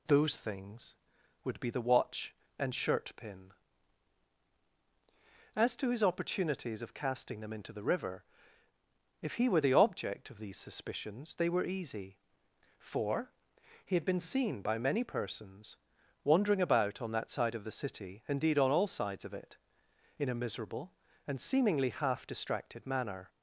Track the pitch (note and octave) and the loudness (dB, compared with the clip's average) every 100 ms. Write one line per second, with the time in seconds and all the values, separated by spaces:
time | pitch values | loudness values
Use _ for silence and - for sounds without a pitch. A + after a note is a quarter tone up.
0 | - C#3+ D3+ - A2 G2 G2 A2 - - | 6 4 4 0 -4 -6 -10 -12 -14 -16
1 | _ _ _ _ C3+ G#2+ A#2+ B2+ A#2 B2 | _ _ _ _ -6 -4 -2 -2 4 4
2 | - - - _ _ - C3+ - - C3+ | 4 -6 -10 _ _ -4 -4 0 2 0
3 | - - A2+ F#2+ F#2+ - _ _ _ _ | 0 -12 -12 -12 -16 -20 _ _ _ _
4 | _ _ _ _ _ _ _ _ _ _ | _ _ _ _ _ _ _ _ _ _
5 | _ _ _ - - - A#3+ - B3 A#3+ | _ _ _ -20 -8 2 2 2 -2 4
6 | G3+ - - - E3 C#3 B2 A2 A2+ - | 2 2 -4 0 0 0 -2 -4 -6 -2
7 | C#3 C3 - G#2+ G#2+ A2 G2+ G#2 A2 E3+ | -2 -2 -6 -8 -6 -8 -8 -4 -2 0
8 | G#2 F#2 _ _ - _ _ _ _ _ | -2 -8 _ _ -20 _ _ _ _ _
9 | _ _ D#3 - B3 F3 C3+ C3 G#3+ F3+ | _ _ -8 0 2 4 6 6 6 4
10 | G#2+ G2+ - G2 G#2 F#2+ - - - G2+ | -6 -6 -10 -10 -8 -8 -8 -8 -6 -6
11 | G#2+ G#2 D#3 - E3+ F3 F3 F#3+ E3 G#2+ | -8 -8 -12 -2 0 2 0 -4 -4 -6
12 | F#2+ - _ _ _ _ _ _ - C3+ | -10 -16 _ _ _ _ _ _ -6 -2
13 | G#2 C#3+ B3+ _ _ _ - - - F3+ | 0 0 -2 _ _ _ -20 -20 -2 0
14 | - F3+ - C4 A#3+ A#2 G#2 A2+ B2+ F#3+ | 2 0 0 0 0 0 0 2 2 0
15 | B3 B2+ G2+ - G2 G2 - - _ _ | 0 -2 -2 -6 -12 -14 -14 -16 _ _
16 | _ _ C#3+ E3 G#3 G3 D#3+ A#2+ G#2 - | _ _ 4 4 6 2 6 4 4 -2
17 | A#2 A2 - - A#2 A2 G#2 - C3+ - | -2 -2 -2 0 0 0 -6 -4 -4 -6
18 | F#2+ G2 - C#3+ D#3+ C#3+ C3 D3+ G3 - | -10 -10 -4 0 2 4 4 4 0 -2
19 | G#2 G2 G2 G2 - - _ _ _ _ | -4 -4 -8 -10 -12 -20 _ _ _ _
20 | _ - C3 A#2+ A#2+ - G#2 A#2 F3+ _ | _ -4 -2 -2 -2 -4 -6 -6 -8 _
21 | _ _ - C3+ - C4 A#3 D3 C3 - | _ _ -8 -4 0 4 4 4 2 0
22 | C#3+ B2 - - - A#2 - A#2 C3 C3 | -2 -2 -4 -8 -2 -4 -4 -14 -4 -2
23 | A#2 F#2+ F#2+ _ | -2 -6 -10 _